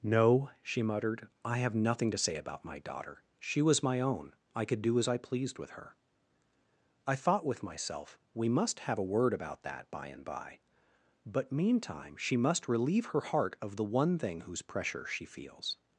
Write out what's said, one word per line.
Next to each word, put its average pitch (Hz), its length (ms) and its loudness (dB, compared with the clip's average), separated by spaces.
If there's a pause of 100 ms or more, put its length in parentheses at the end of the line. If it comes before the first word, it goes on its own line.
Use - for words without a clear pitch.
"No," 113 460 6 (140)
she - 180 -2
muttered. 110 460 -2 (180)
"I 120 140 0
have 123 160 0
nothing 113 340 4
to 101 80 -2
say - 180 0
about 76 300 -8
my 71 140 -10
daughter. 67 420 -10 (180)
She - 220 -2
was 151 220 6
my 127 160 2
own. 101 340 0 (220)
I 113 100 0
could 110 160 -2
do 117 160 4
as 117 100 2
I 123 100 0
pleased 131 420 -4
with 73 120 -10
her." - 240 -16 (1080)
I 135 100 2
thought 180 300 2
with 127 160 -2
myself, 78 560 -8 (160)
we 113 160 0
must 170 380 0
have 113 120 -2
a 95 120 -2
word 113 240 2
about 80 300 -8
that 65 260 -10
by 71 160 -8
and 67 180 -14
by, - 360 -10 (680)
but 117 260 -2
meantime 147 640 0
she - 220 0
must 147 300 2
relieve 135 400 2
her 147 120 2
heart 127 400 0
of 101 160 -8
the 110 80 0
one 139 340 2
thing 87 240 -4
whose 87 200 -8
pressure - 440 -4
she - 200 -8
feels. - 500 -10 (240)